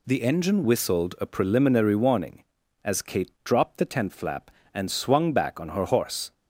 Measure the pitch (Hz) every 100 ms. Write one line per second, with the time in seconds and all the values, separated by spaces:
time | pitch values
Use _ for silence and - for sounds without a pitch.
0 | - 131 120 170 175 208 117 117 - 90
1 | 87 - 98 - 95 117 139 120 107 104
2 | 127 117 71 50 _ _ _ _ 104 92
3 | - 101 92 _ - 120 151 - - 135
4 | 98 - 85 69 - _ _ 101 95 -
5 | - 139 165 120 73 - 82 90 90 120
6 | 80 - - _